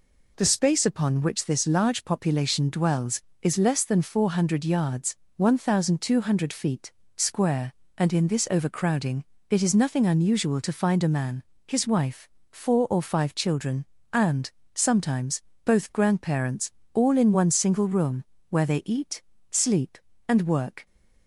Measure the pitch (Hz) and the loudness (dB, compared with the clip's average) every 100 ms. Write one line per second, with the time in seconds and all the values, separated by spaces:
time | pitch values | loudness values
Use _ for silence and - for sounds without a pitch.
0 | _ _ _ - 196 - 269 302 208 - | _ _ _ -2 0 2 2 2 0 0
1 | 143 135 156 - - 147 156 165 226 247 | 0 0 0 -4 -4 -2 0 2 2 -2
2 | - 170 170 151 139 - 143 151 165 139 | -4 -4 0 0 0 0 -2 0 0 0
3 | 120 - - - 180 190 202 277 - 190 | -2 -8 -10 -4 -2 2 0 0 0 0
4 | 160 220 208 175 165 160 156 175 147 127 | 0 0 0 0 0 0 -2 -2 -2 -4
5 | - - - - 202 254 - 202 170 170 | -8 -12 -20 0 2 2 0 0 2 -2
6 | - 247 202 202 156 - 156 131 - _ | 0 -2 0 0 -2 -4 -4 -4 -10 _
7 | - - - - 185 135 127 _ - - | -20 -6 -6 0 0 0 -4 _ -20 -2
8 | 175 170 165 220 - 175 151 - 175 151 | 0 2 2 0 0 -2 -2 -2 -2 0
9 | 131 131 - - _ 202 185 202 269 285 | -2 -6 -8 -20 _ 0 2 2 2 2
10 | 202 160 180 226 156 139 151 156 180 180 | 2 4 2 0 0 -2 -4 -2 0 2
11 | 165 151 131 127 - - - 262 233 214 | 2 0 -2 -8 -12 -20 -6 -4 0 0
12 | 131 - - - - - - 240 247 180 | 0 -6 -20 -20 -20 -8 0 0 2 -2
13 | - 170 147 - 185 147 139 131 143 - | 0 -2 -2 -2 -2 -2 -2 -6 -8 -20
14 | _ 240 196 139 127 _ - - - 220 | _ 0 2 0 -4 _ -14 -4 0 0
15 | 165 127 127 - - - - 220 - - | 0 -4 -4 -8 -12 -6 0 0 0 0
16 | 208 202 - 139 127 127 - - - 226 | 2 2 0 -2 -2 -4 -8 -12 -4 0
17 | 254 269 226 190 175 - 196 190 202 196 | 2 4 4 4 2 2 0 0 0 0
18 | 151 131 - - _ 165 151 147 - 240 | 0 -4 -10 -20 _ 0 0 -2 -2 -6
19 | 294 - - - _ - 254 190 131 - | -6 -12 -16 -20 _ -2 0 0 -2 -10
20 | _ - - 233 170 151 127 - - _ | _ -14 0 0 2 0 -2 -10 -20 _
21 | _ _ | _ _